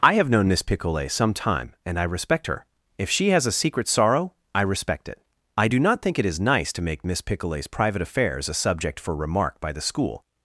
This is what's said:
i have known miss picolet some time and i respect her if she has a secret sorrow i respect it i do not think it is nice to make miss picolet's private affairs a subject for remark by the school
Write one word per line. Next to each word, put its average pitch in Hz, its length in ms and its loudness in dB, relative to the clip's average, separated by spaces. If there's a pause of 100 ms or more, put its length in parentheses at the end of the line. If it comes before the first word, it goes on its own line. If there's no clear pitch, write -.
i 165 120 6
have 165 160 4
known 104 180 6
miss 95 140 4
picolet 78 500 -2
some 110 220 2
time 76 420 -2 (100)
and 87 140 -4
i 87 40 0
respect 87 440 -2
her - 220 -6 (320)
if 98 100 -4
she 196 200 2
has 156 180 4
a 104 40 0
secret - 360 -2
sorrow 131 460 2 (200)
i 98 80 2
respect 95 480 -2
it - 100 -14 (380)
i 107 100 4
do 123 140 2
not 208 220 2
think 180 160 0
it 107 80 0
is 80 120 -2
nice 104 360 2
to 90 80 -4
make 80 200 -4
miss 90 200 -4
picolet's 80 440 -4
private 107 360 -2
affairs 80 480 -4
a 76 40 -6
subject 85 460 -2
for 82 160 -4
remark 78 420 -2
by 78 140 -6
the 76 80 -8
school 87 460 -4 (200)